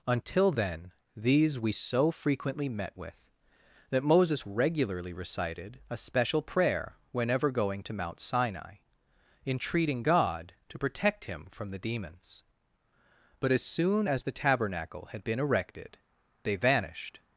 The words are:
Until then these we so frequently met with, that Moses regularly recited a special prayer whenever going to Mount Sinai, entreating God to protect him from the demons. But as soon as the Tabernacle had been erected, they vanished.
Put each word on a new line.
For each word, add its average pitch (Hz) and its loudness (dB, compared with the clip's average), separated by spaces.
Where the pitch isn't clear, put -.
Until 180 4
then 90 -2
these 139 4
we 110 2
so 139 2
frequently 143 -2
met 104 -4
with, 85 -10
that 131 2
Moses 160 4
regularly 101 0
recited 87 -6
a 120 -6
special - 0
prayer 143 0
whenever 123 0
going 101 -2
to - -8
Mount 90 -6
Sinai, 104 -2
entreating 139 0
God 104 2
to - -14
protect - 0
him 82 -10
from 104 -8
the 95 -8
demons. 98 -8
But 131 2
as 127 4
soon 202 2
as 139 0
the 139 -4
Tabernacle 95 -2
had 101 -10
been 113 -2
erected, 127 -2
they 101 0
vanished. 120 0